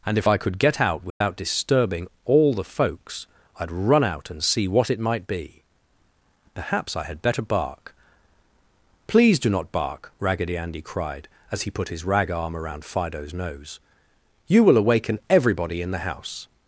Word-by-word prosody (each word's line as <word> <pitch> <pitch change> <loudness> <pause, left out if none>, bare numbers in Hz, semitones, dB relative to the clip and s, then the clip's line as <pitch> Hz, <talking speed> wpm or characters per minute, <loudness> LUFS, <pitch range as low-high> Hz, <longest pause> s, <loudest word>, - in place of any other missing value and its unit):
"And 105 +1 0
if 105 - +1
I 105 0 +5
could 95 0 -5
get - - +4
out - - +1
without - - -3
disturbing 115 -10 0 0.2
all 150 -2 +6
the 95 - -4
folks, - - -4 0.3
I'd 85 0 -6
run 115 - +4
out 75 - -4
and 75 - -11
see 100 +5 +3
what 120 +4 +3
it - - -1
might 115 -4 -2
be! - - -8 0.9
Perhaps - - -4
I 80 - -4
had 80 0 -11
better 120 +4 0
bark!" 110 - -4 1.1
"Please 225 -5 +6
do 120 - +2
not 95 -5 -2
bark!" - - -5
Raggedy 90 -2 -1
Andy 85 -2 -8
cried - - -7 0.2
as - - -3
he - - -6
put - - -5
his 85 0 -9
rag 100 -1 +1
arm 85 -1 -5
around 75 -2 -9
Fido's 75 0 -6
nose. 80 -6 -9 0.7
"You 220 +6 +7
will 195 - +8
awaken 110 0 +2
everybody 90 - +3
in 90 +1 -5
the 95 0 -5
house. 95 - -8
95 Hz, 175 wpm, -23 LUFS, 85-115 Hz, 1.1 s, will